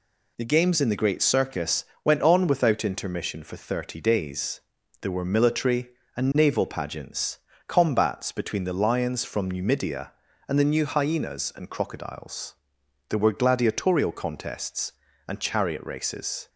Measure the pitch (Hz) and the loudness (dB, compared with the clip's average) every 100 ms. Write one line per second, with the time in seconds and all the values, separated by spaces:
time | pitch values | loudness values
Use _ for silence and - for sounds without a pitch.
0 | _ _ _ - 117 151 180 165 131 104 | _ _ _ -8 2 4 4 2 2 2
1 | 107 92 - 131 131 - 82 - - _ | 2 2 2 2 0 -2 -2 -4 -6 _
2 | - 147 147 185 175 139 117 107 104 92 | 0 4 4 4 4 2 2 2 -2 -2
3 | 95 87 - 82 80 90 - 90 - 87 | -4 -4 -6 -10 -12 -14 -6 -6 -4 -2
4 | 110 113 73 73 - - _ _ _ _ | 2 2 0 -6 -8 -10 _ _ _ _
5 | 104 90 90 107 120 117 131 123 120 _ | -4 -2 0 4 4 4 0 0 -4 _
6 | _ - 131 143 151 113 95 - 73 76 | _ -2 0 4 4 4 0 -2 -6 -8
7 | 65 - - - _ _ - - 165 113 | -8 -8 -8 -10 _ _ 0 2 4 4
8 | 85 - - - - 104 90 90 107 123 | 2 0 -8 -6 -4 -4 -2 0 2 2
9 | 123 123 - 107 95 92 95 135 85 67 | 0 -4 -4 -4 -2 -2 0 0 -2 -4
10 | 69 _ _ _ - 139 143 156 147 147 | -10 _ _ _ -2 2 2 2 2 0
11 | 143 160 87 71 - - 90 - 98 - | 0 -2 -4 -6 -8 -8 -12 -6 -6 -4
12 | - - - - - _ _ _ _ _ | -10 -10 -12 -14 -14 _ _ _ _ _
13 | _ 107 107 101 127 123 117 - 185 170 | _ 4 4 4 2 4 2 2 0 2
14 | 92 - 85 76 76 58 - - - _ | 0 -2 -6 -6 -8 -8 -10 -8 -10 _
15 | _ _ - 98 - 110 92 78 - 69 | _ _ -10 -6 -2 0 0 -2 -6 -6
16 | - - - - - | -6 -6 -8 -10 -12